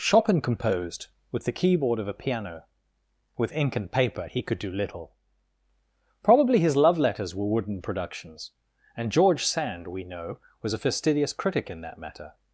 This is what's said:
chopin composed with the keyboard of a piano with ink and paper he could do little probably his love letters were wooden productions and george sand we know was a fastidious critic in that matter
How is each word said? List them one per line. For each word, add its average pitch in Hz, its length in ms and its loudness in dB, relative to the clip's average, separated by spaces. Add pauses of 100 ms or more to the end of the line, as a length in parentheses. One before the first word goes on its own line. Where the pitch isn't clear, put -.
chopin 208 380 4
composed 92 680 -2 (220)
with 117 140 -4
the 123 60 0
keyboard 143 480 2
of 101 80 -4
a 101 60 -6
piano 101 500 -6 (760)
with 117 140 0
ink 143 240 -2
and 101 160 -4
paper 113 360 0
he 123 140 -4
could 113 160 -4
do 98 140 -6
little 90 420 -6 (1080)
probably 247 340 6
his 160 180 4
love 160 220 6
letters 104 380 0
were 101 100 -2
wooden 104 380 -2
productions 87 680 -8 (480)
and 117 140 -4
george 175 340 4
sand 92 420 -4
we 92 160 -8
know 87 360 -10 (240)
was 110 100 -2
a 110 60 -2
fastidious 147 560 0
critic - 360 -4
in 82 120 -12
that 80 160 -14
matter 78 340 -14 (220)